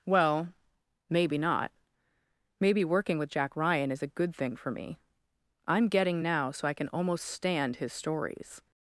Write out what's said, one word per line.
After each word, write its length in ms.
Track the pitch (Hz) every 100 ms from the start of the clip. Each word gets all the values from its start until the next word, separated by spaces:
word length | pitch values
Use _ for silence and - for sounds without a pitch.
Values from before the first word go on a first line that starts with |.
"Well, 480 | - 185 156 151 175 - _ _ _ _ _
maybe 280 | 170 175 147
not. 340 | 165 131 - _ _ _ _ _ _ _ _ _
Maybe 240 | 196 208
working 320 | 165 180 202 160
with 120 | 147
Jack 260 | 151 139
Ryan 360 | 156 160 160 139
is 120 | 135
a 40 | 143
good 280 | - 175
thing 200 | - 131
for 160 | - 135
me. 260 | 120 - 165 _ _ _ _ _ _ -
I'm 200 | 180 233
getting 360 | 190 185 170
now 300 | 165 160 131
so 160 | - 147
I 60 |
can 160 | 147 147
almost 360 | - 180 170
stand 520 | - - 185 170 135 123
his 160 | 123
stories! 680 | - 151 156 90 - - - _ _